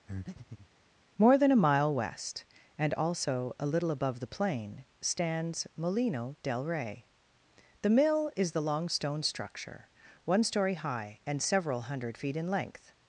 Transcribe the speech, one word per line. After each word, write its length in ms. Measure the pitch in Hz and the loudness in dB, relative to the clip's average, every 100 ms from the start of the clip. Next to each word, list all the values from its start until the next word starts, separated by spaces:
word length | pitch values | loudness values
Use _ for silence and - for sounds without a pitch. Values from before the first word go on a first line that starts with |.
| - 95 95 185 - - - _ _ _ _ - | -8 -8 -8 -12 -16 -18 -18 _ _ _ _ 4
More 200 | 220 269 | 6 8
than 120 | 277 | 6
a 60 | 254 | 6
mile 380 | 156 143 151 | 6 4 4
west, 500 | 135 104 - - - - - _ - | 0 -2 -6 -12 -12 -18 -20 _ -4
and 140 | 151 | -2
also 600 | - 160 175 - 127 127 - | 0 -2 -2 -2 -2 -4 -4
a 80 | 147 | -2
little 240 | 165 170 | 0 0
above 300 | 139 135 120 | 0 -2 -2
the 60 | 123 | -10
plain, 580 | - 202 131 104 107 - _ | -4 -2 -2 -6 -12 -18 _
stands 680 | - - 170 160 165 165 - | -6 -2 -2 0 -2 -6 -8
Molino 640 | - 170 202 247 131 120 147 | -4 -2 0 0 -2 -4 -6
del 240 | 139 120 147 | -4 -2 -2
Rey. 400 | 165 117 104 _ _ _ _ _ - _ _ | -4 -4 -8 _ _ _ _ _ -20 _ _
The 80 | 208 | 4
mill 420 | 233 311 311 302 - | 6 6 2 0 -2
is 160 | 180 | 0
the 80 | 160 | 0
long 300 | 151 151 175 | 0 -2 -2
stone 320 | - 143 151 | -2 -2 -2
structure, 680 | 143 - 104 - - - - _ - - - | -4 -4 -10 -10 -14 -14 -20 _ -20 -10 0
one 180 | 190 | 2
story 300 | 226 208 190 | 2 2 0
high 460 | 175 151 120 104 107 - | 0 -2 -4 -6 -10 -4
and 160 | 143 | -2
several 400 | - 196 160 123 | 2 0 2 -2
hundred 360 | 120 139 120 110 | -2 -4 -6 -4
feet 200 | 143 151 | -4 -4
in 120 | 170 | -2
length. 460 | 196 107 - - _ | -2 -4 -12 -20 _